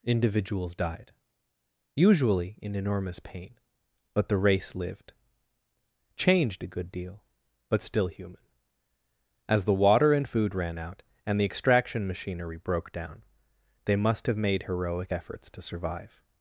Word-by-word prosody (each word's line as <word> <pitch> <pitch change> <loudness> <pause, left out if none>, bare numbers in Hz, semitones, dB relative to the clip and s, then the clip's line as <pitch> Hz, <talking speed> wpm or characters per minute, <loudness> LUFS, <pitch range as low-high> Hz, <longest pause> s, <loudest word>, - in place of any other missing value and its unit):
Individuals 105 -6 0
died, 85 -2 -6 0.8
usually 120 - +4
in 105 -1 -7
enormous 100 -2 -3
pain, 95 +7 -15 0.6
but 105 - +1
the 105 - +3
race 95 -1 +2
lived. 90 -1 -8 1.0
Changed 160 - +3
a - - -6
good 90 0 -8
deal, 90 +3 -10 0.5
but - - +1
still - - 0
human. - - -14 1.1
As 105 -3 +2
the 105 - +4
water 100 +10 +7
and 145 -2 +3
food 110 -5 -1
ran 85 -2 -3
out 85 +4 -10 0.2
and 105 -1 +1
the 100 - +4
extraction 125 +1 +3
machinery 85 -3 -7
broke 85 0 -4
down, - - -10 0.6
they 100 -1 +3
must 110 +1 +1
have 120 -3 +1
made 100 -3 0
heroic 90 0 -4
efforts 90 -3 -7
to - - -15
survive. 85 -1 -8
100 Hz, 140 wpm, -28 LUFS, 90-110 Hz, 1.1 s, water